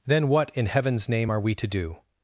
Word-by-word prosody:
"Then, 145 +2 +3
what, 150 +1 +2
in 125 - -1
Heaven's 125 -1 0
name, 115 -1 0
are 110 -1 0
we 110 +1 0
to 115 - -3
do?" 90 -5 -5
115 Hz, 240 wpm, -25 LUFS, 105-135 Hz, -, Then